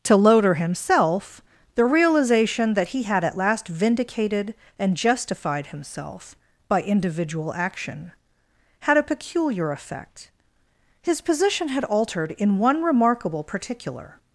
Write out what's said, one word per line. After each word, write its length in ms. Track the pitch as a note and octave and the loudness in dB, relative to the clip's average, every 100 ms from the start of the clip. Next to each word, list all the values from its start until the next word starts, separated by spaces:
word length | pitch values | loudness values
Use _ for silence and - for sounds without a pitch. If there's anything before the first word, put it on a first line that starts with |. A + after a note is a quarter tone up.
To 120 | - | 4
Loder 400 | G3+ G#3 A3+ G3+ | 6 8 6 4
himself, 840 | E3 E3+ F3+ - F4+ E3 F#3 - - _ _ _ | 0 -2 -4 2 2 2 0 -6 -20 _ _ _
the 100 | - | 0
realization 880 | A#3+ D#4 E4+ D#4 B3 A3+ A3+ - A3+ | 2 4 4 4 4 2 2 0 0
that 160 | G3+ F3+ | 0 -2
he 140 | C4 | -4
had 200 | G#3 G3 | -2 0
at 160 | E3 F#3+ | 0 0
last 300 | F#3+ A3 - | -2 -2 -6
vindicated 880 | E3 G#3+ A#3 B3 - G#3+ G#3 G3+ - _ - | -2 0 0 -2 -4 -2 -2 -6 -12 _ -4
and 180 | G3 F3+ | -2 2
justified 720 | A#3 B3 - F#3 E3 D3 C#3+ | 2 0 -2 -6 -4 -6 -8
himself 680 | D3 C#3+ - C#3+ F3+ - - _ _ _ | -14 -12 -12 -12 -14 -18 -20 _ _ _
by 140 | F#3+ | -2
individual 720 | D#3+ G#3 F3 D#3+ E3 D#3+ D#3 | 2 0 0 -4 -4 -4 -6
action 580 | E3+ F3+ - - C3 E3+ _ _ _ _ _ _ _ | -4 -6 -6 -12 -12 -16 _ _ _ _ _ _ _
had 180 | - D4 | 2 2
a 40 | |
peculiar 720 | D4 D#4 - E4+ D#4+ G3 D#3 | 2 -6 -4 -2 -2 -2 -4
effect. 560 | C#3+ - - - - - _ _ _ _ _ _ _ | -6 -10 -12 -14 -20 -20 _ _ _ _ _ _ _
His 200 | - E4+ | -4 -2
position 480 | - D4+ G4 - C#4+ | 0 2 2 0 -4
had 140 | C4 | -4
altered 480 | A#3 G#3 A3+ F3+ D#3+ | 0 0 0 -4 -6
in 260 | D3 G3+ G3 | 0 0 2
one 240 | A#3+ D4+ | 2 2
remarkable 600 | E4+ B3+ A#3 A#3+ F3 D#3 | 2 4 2 2 -4 -6
particular. 760 | D3+ G3 - A#3+ - B2+ - - _ | -6 -10 -8 -10 -10 -12 -16 -20 _